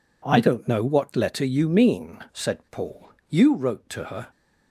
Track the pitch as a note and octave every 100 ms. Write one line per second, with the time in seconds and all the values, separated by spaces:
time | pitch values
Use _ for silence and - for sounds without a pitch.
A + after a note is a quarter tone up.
0 | _ _ C3 G#3 A3 A#2+ - A2+ A#2+ D3
1 | - B2+ G2+ - C3+ C3 D#3 F3 A#3+ F#2
2 | D#2+ F#2 - - - - _ - F#2 -
3 | - _ _ D3+ C#4 A3 B2+ G#2+ _ -
4 | D#2+ F#2+ B2+ _ _ _ _